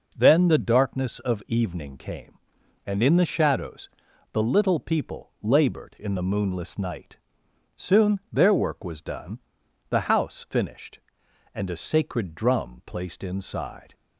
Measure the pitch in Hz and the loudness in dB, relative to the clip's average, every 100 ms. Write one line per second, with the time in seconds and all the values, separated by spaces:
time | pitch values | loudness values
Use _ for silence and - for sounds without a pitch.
0 | _ - 123 165 180 151 101 120 135 131 | _ 4 6 6 6 4 4 4 2 -2
1 | 131 - 127 107 - 120 110 85 71 67 | -4 -4 -4 -4 0 0 0 -2 -8 -10
2 | - 80 - _ _ _ _ _ - 98 | -8 -8 -10 _ _ _ _ _ -6 2
3 | 127 175 175 - 151 117 69 - - _ | 4 4 2 2 2 2 -4 -12 -20 _
4 | _ _ _ 107 113 175 202 165 - 165 | _ _ _ -2 2 2 2 -2 0 -4
5 | - 71 - _ 104 143 139 69 57 - | -2 -12 -14 _ 2 4 2 -2 -14 -10
6 | 104 95 92 104 98 92 85 - 92 76 | -4 -2 0 0 -2 -4 -6 -6 -6 -6
7 | - - _ _ _ _ _ - - 208 | -14 -20 _ _ _ _ _ -16 2 4
8 | 208 202 _ 117 190 175 90 - 87 78 | 4 0 _ 2 4 4 0 -4 -8 -8
9 | - 71 85 117 _ _ _ _ _ 117 | -8 -8 -8 -12 _ _ _ _ _ -2
10 | - 214 120 - - 123 98 - - - | 0 -2 -2 -10 -4 -2 -2 -6 -20 -20
11 | _ _ _ _ _ 113 95 85 - 156 | _ _ _ _ _ -8 -6 -6 -2 -2
12 | 151 123 95 78 117 127 62 - - 90 | 0 -4 -4 -2 0 0 -4 -14 -10 -8
13 | 90 - 92 95 95 92 71 - - - | -6 -6 -6 -6 -6 -8 -8 -10 -20 -20
14 | _ | _